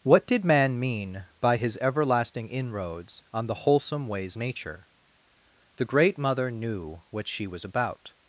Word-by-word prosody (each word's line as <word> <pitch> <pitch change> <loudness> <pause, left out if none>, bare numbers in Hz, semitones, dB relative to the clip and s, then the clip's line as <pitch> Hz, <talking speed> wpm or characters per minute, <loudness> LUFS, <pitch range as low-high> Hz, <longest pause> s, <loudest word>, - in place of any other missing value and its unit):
What - - +8
did 245 -4 +2
man 135 -6 +5
mean 100 -7 -4 0.2
by 120 -1 +5
his 115 -3 -2
everlasting 125 -4 +1
inroads 100 -9 -7
on 115 +1 -3
the 115 - -2
wholesome 145 +2 +2
ways 95 -3 -4
nature? 120 +2 -7 0.9
The - - +1
Great 165 +8 +5
Mother 130 -3 0
knew 95 -9 -7
what 105 -1 -6
she 105 -2 -4
was 90 -2 -10
about. - - -3
120 Hz, 150 wpm, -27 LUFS, 105-135 Hz, 0.9 s, What